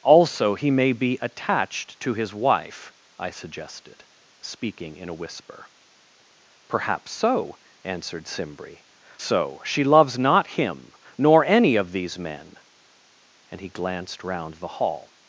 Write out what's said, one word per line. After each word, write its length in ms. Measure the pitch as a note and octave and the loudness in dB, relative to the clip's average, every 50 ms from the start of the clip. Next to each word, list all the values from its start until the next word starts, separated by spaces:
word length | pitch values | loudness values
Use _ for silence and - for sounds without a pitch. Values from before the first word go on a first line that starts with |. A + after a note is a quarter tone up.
"Also 540 | - B2+ D3+ E3+ F3 D3+ - - A2+ G#2 G2+ | 8 10 8 8 8 6 2 0 0 0 0
he 160 | G2 C#3+ C#3+ | 2 0 2
may 220 | C3+ C3 C3 C3+ B2 | 2 4 4 2 2
be 240 | A2 B2+ B2 B2+ - | 0 0 -2 -2 -2
attached 760 | A#2+ A#2+ _ - - - G3 C#3 F#2+ - - - - - - _ | -6 -8 _ -6 -2 -2 0 0 -2 -4 -6 -12 -12 -12 -16 _
to 140 | - C#3 A2 | -4 -4 -2
his 200 | G#2+ A2+ G2 G2 | -2 -4 -6 -4
wife," 600 | G#2 A#2 C3+ A2+ E2+ D#2 D#2+ - - - - _ _ _ _ _ - | -2 2 2 2 2 0 -10 -18 -18 -20 -20 _ _ _ _ _ -10
I 100 | F#2 F#2 | -10 -10
suggested, 760 | - - - E2+ D#2 - D#2+ D2+ - - _ - - - - _ _ _ _ _ _ _ | -10 -12 -16 -14 -12 -14 -14 -14 -16 -20 _ -20 -20 -20 -20 _ _ _ _ _ _ _
speaking 540 | - - - _ - G#2+ - - F2 D#2+ D2+ | -16 -16 -12 _ -8 -8 -8 -8 -12 -12 -12
in 140 | E2+ F2+ F2 | -12 -12 -12
a 40 | E2 | -10
whisper. 560 | D#2+ E2+ E2 - - _ - - - - - _ _ _ _ _ _ _ _ _ _ _ _ _ _ _ _ _ _ _ | -10 -10 -12 -12 -16 _ -20 -20 -20 -20 -20 _ _ _ _ _ _ _ _ _ _ _ _ _ _ _ _ _ _ _
"Perhaps 440 | - A2+ G#2+ - A2 F#2 D2+ _ - | -6 -6 -4 -2 -2 -4 -6 _ -14
so," 460 | - - - A3+ C4 F3 F2+ C#2+ - _ _ _ _ _ - | -6 -2 0 0 2 0 -2 -6 -12 _ _ _ _ _ -8
answered 420 | F#2 F#2+ F2 - - - E2 D#2+ | -8 -8 -8 -8 -10 -12 -12 -12
Simbri; 580 | - - - F2 D2+ D2 C#2+ D2 C#2 C#2+ - _ _ _ _ _ - - | -10 -8 -8 -8 -8 -10 -16 -16 -18 -18 -20 _ _ _ _ _ -20 -18
"so, 460 | - - - A#2+ F#2 D2+ C#2 C#2 D2 - | -14 -4 0 0 0 0 -2 -6 -12 -10
she 200 | - - D3 C#3 | -6 -2 0 2
loves 340 | C3+ D3+ D#3 D#3 C3 A2+ A#2+ | 6 8 8 8 6 2 0
not 300 | B2+ C#3 D#3+ G3 - - | 2 4 4 4 2 0
him, 460 | - - D3 F#2+ D#2 C2 B1 - - _ _ - - - | -4 -2 -2 -2 -4 -8 -14 -20 -20 _ _ -18 -4 2
nor 260 | C3+ D3+ D#3 D#3+ C#3+ | 6 6 8 6 6
any 320 | C#3 G3 A#3+ A#3 D#3+ A#2 | 6 4 4 6 4 4
of 160 | G#2 G2 F2 | 2 0 0
these 260 | F2+ F#2+ F2+ E2+ - F2+ | -4 -4 -4 -4 -8 -8
men," 360 | F2 D#2+ D2+ C#2+ D#2 E2+ - - _ _ _ _ _ _ _ _ _ _ _ _ _ _ _ _ _ _ | -8 -8 -10 -12 -16 -20 -20 -20 _ _ _ _ _ _ _ _ _ _ _ _ _ _ _ _ _ _
and 100 | F2+ F2 | -16 -14
he 80 | G2 F2+ | -14 -14
glanced 560 | _ - F2+ F#2 F#2 F2+ F2+ - - - - | _ -6 -6 -4 -4 -6 -8 -10 -14 -10 -8
round 300 | F2+ F#2 F2 E2 D#2+ D#2+ | -6 -6 -6 -6 -10 -10
the 140 | D#2+ F2 E2+ | -12 -12 -12
hall. 440 | - - B2 F#2 D#2 C2 - - _ _ _ | -6 -4 -4 -4 -4 -6 -14 -20 _ _ _